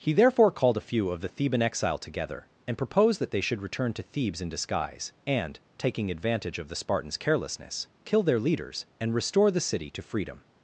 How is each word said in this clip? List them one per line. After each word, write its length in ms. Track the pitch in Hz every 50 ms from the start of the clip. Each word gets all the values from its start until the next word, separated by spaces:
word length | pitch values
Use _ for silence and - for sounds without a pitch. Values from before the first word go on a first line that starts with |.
| -
He 100 | 160 156
therefore 360 | 165 233 254 254 - 226 196
called 280 | - - 135 123 113
a 40 | 104
few 300 | - - 120 113 101 90
of 100 | 90 82
the 60 | 95
Theban 340 | 92 _ - 143 139 123 117
exile 380 | 113 117 - - - 87 78 76
together, 500 | - - 78 92 80 73 73 - - _ _ _ _
and 80 | - 117
proposed 440 | - 131 - - 190 214 233 220 -
that 100 | 131 -
they 100 | - 101
should 220 | 92 - 123 101
return 320 | 98 98 - - 127 120 107
to 80 | -
Thebes 400 | 98 _ - 147 131 101 85 80
in 80 | 90 82
disguise, 640 | 78 78 - - 101 85 76 71 67 69 - - _ _ _
and, 340 | 139 139 123 87 78 - - _ _ _
taking 340 | - - 131 - - 107 95
advantage 480 | 87 80 82 113 117 107 - 90 80
of 120 | - 80 73
the 60 | 80
Spartans' 420 | - - - 104 82 67 76 -
carelessness, 680 | - - 151 156 127 78 69 - - - - - - - _ _ _ _
kill 160 | - - 220
their 180 | 196 160 127 113
leaders, 460 | 107 151 170 - 71 65 - - - _ _
and 160 | _ 113 113 117
restore 380 | 117 - - - 196 208 208
the 80 | 175 175
city 300 | - - - 87 78 71
to 120 | - -
freedom. 440 | - - - 107 87 73 67 67 _ _ _ _